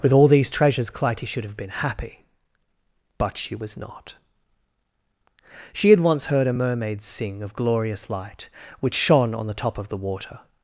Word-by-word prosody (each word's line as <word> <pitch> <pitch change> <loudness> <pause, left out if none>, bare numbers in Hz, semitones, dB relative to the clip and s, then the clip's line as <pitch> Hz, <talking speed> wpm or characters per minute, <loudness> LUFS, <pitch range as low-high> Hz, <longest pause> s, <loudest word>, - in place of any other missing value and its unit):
With 140 -3 +3
all 140 +2 +8
these 140 -4 +5
treasures 130 -6 +2
Clytie 120 +2 -3
should 125 +1 -4
have 105 0 -13
been 100 - -10
happy, - - -7 0.9
but - - -3
she - - -5
was 105 0 -11
not. - - -15 1.6
She 205 - +4
had 215 - +9
once 160 -4 +1
heard 135 -4 +1
a 125 - 0
mermaid 120 -4 -3
sing 105 -1 0
of 105 0 -11
glorious 110 -3 -2
light 95 -1 -10 0.3
which - - -2
shone 115 -2 +4
on 110 -1 -7
the 105 - -6
top 110 +2 -5
of 105 -1 -9
the 105 - -7
water. 95 0 -9
115 Hz, 175 wpm, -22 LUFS, 105-130 Hz, 1.6 s, had